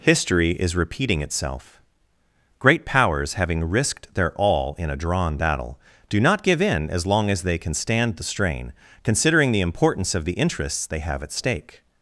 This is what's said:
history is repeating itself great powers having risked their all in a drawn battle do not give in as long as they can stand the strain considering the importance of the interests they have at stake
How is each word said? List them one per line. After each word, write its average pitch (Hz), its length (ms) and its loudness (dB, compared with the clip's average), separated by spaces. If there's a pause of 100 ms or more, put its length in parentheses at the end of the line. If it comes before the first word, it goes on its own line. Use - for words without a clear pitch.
history 87 500 4
is 87 220 -2
repeating 87 460 0
itself - 580 -8 (760)
great 139 300 2
powers 82 480 0
having 82 340 0
risked 120 460 -2
their 90 180 0
all 73 460 0
in 82 100 -4
a 71 60 -4
drawn 82 420 -2
battle 71 460 -2 (280)
do 104 120 2
not 180 240 2
give 175 180 4
in 80 260 0
as 82 160 -2
long 104 260 2
as 92 120 0
they 87 160 0
can 82 160 -4
stand 113 400 -2
the 90 80 -12
strain 67 500 -4 (300)
considering 147 480 4
the 107 100 2
importance 92 540 0
of 82 100 -2
the 87 100 -2
interests 113 520 -2
they 80 140 -6
have 73 240 -6
at - 80 -14
stake - 500 -6 (200)